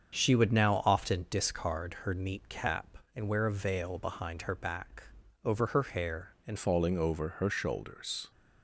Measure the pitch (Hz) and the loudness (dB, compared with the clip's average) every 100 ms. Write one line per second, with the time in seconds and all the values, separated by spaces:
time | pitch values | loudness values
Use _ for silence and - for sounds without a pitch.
0 | _ - - 120 107 110 107 104 107 98 | _ 0 4 6 6 6 6 6 4 4
1 | - 92 90 98 - - 87 80 87 - | 2 -2 0 -2 -2 -2 -4 -2 -6 -6
2 | - 90 95 98 - - - 80 - - | -4 -2 -2 -6 -10 -4 -2 -2 -8 -20
3 | - 131 101 104 110 101 98 92 87 90 | -16 -8 -2 0 2 0 -2 -2 -4 -6
4 | 90 - 85 85 - 92 87 87 - - | -6 -6 -8 -6 -6 -6 -6 -6 -10 -16
5 | - - - _ 117 107 113 143 135 - | -18 -20 -20 _ -2 0 2 2 0 -2
6 | 85 82 90 - - 104 - 87 85 90 | -2 -4 -10 -16 -8 -4 2 4 4 2
7 | 80 78 78 - 98 - 78 52 52 - | 2 0 -4 0 0 0 -2 -4 -6 -12
8 | - - - - _ _ | -8 -8 -10 -20 _ _